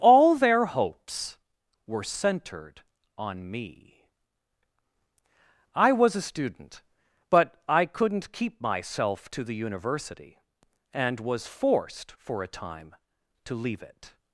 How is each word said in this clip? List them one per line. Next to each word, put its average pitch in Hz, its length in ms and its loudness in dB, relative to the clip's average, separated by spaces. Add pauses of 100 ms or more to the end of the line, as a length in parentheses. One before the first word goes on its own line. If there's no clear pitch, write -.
All 269 320 10
their 240 320 2
hopes - 720 -6 (480)
were 107 180 -6
centered 95 800 -6 (360)
on 92 340 -8
me. 104 560 -14 (1700)
I 220 160 4
was 233 240 4
a 202 60 -4
student, - 600 -8 (460)
but 170 380 4
I 165 180 2
couldn't 208 460 -4
keep - 300 -8
myself 101 680 -4
to 135 120 -8
the 110 140 -8
university 107 800 -8 (540)
and 123 260 -2
was 117 280 -4
forced - 680 -2
for 104 340 -8
a 90 40 -8
time 80 460 -14 (500)
to 127 100 -10
leave 117 280 -6
it. - 320 -20 (200)